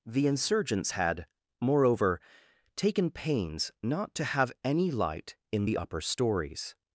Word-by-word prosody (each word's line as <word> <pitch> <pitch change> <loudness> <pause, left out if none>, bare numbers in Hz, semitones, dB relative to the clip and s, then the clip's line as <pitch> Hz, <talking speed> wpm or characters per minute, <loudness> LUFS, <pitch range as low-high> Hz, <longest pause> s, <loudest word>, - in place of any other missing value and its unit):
The 135 +5 +2
insurgents 140 - +1
had, - - 0 0.3
moreover, 120 -8 +4 0.6
taken 200 -3 +2
pains 100 - -2
not - - -2
to - - -2
have 130 -3 +2
any 165 +8 +2
light 105 - -3 0.2
in 105 -2 +1
the 110 +1 +1
upper 85 -2 -5
stories. 95 - -1
125 Hz, 130 wpm, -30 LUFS, 100-145 Hz, 0.6 s, moreover